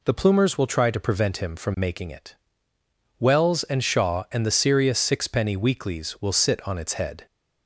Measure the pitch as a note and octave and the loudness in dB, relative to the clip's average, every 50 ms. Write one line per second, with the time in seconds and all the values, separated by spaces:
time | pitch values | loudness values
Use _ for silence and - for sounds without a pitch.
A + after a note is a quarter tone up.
0 | _ - B2 - - F#3+ G3 G3 G3 F3+ - - C3+ - - - B2 A#2+ A2 G#2 | _ -2 -2 4 4 4 6 6 4 2 2 0 -2 0 2 2 2 2 0 0
1 | - - G#2 F2+ G#2+ G2+ F#2 - G2 E2+ E2 E2 - G#2+ G2 F#2 F#2+ F2+ E2+ - | -2 -2 0 2 0 0 0 -4 -6 -6 -6 -4 -4 -4 -2 0 -2 -2 -4 -6
2 | F#2+ E2 C#2 - _ - - _ _ _ _ _ _ _ _ _ _ _ _ _ | -10 -10 -12 -14 _ -20 -20 _ _ _ _ _ _ _ _ _ _ _ _ _
3 | _ _ _ _ A#2 B2+ C#3 D3+ E3 F3 F3 D#3+ - - C#3+ C3 B2 - - B2+ | _ _ _ _ 2 4 4 4 4 2 2 0 -2 -2 -2 -2 -2 0 0 2
4 | G2+ F2+ E2+ F2+ - _ - A#2 A2+ A2 - - - C#3 C#3 C3+ C3+ C3 A#2+ - | 2 2 0 -2 -4 _ -4 -2 0 0 0 2 2 4 4 4 2 2 0 0
5 | - - C#3+ - - - - B2 G#2+ G#2+ G2+ F#2+ G2+ B2+ B2+ _ - G2+ F2 D#2+ | 0 -2 -2 -2 -4 -4 -2 -2 0 0 -2 0 0 0 0 _ -4 -6 -6 -6
6 | D#2+ - - - G2+ G2+ F#2 - - - B2 - - G2 F#2+ F2 D#2+ - - - | -8 -12 -10 -6 -4 -2 0 0 0 0 0 -2 -4 -6 -6 -6 -6 -6 -4 -4
7 | F2+ D2 D2 - - _ _ _ _ _ _ _ _ | -6 -6 -6 -12 -20 _ _ _ _ _ _ _ _